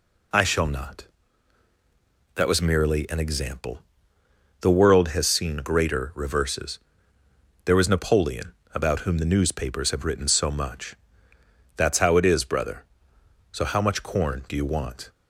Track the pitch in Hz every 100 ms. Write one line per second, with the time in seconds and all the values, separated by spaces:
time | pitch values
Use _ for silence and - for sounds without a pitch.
0 | _ _ _ 104 92 - 80 69 69 -
1 | - _ _ _ _ _ _ _ _ _
2 | _ _ _ - 78 82 85 78 76 78
3 | 78 80 80 73 65 67 60 62 _ _
4 | _ _ _ _ _ _ 95 90 101 92
5 | 82 73 76 - 85 73 71 82 82 71
6 | 65 - 71 73 67 - - - _ _
7 | _ _ _ _ _ _ - 92 90 92
8 | - 110 76 60 - _ _ - 78 73
9 | - 82 80 98 87 - 65 65 71 69
10 | 80 - 71 - 76 71 69 - - -
11 | _ _ _ _ _ _ _ - 80 -
12 | 90 87 90 78 - 69 53 50 _ _
13 | _ _ _ _ _ - 82 104 104 98
14 | - 101 78 64 65 71 71 78 64 -
15 | - _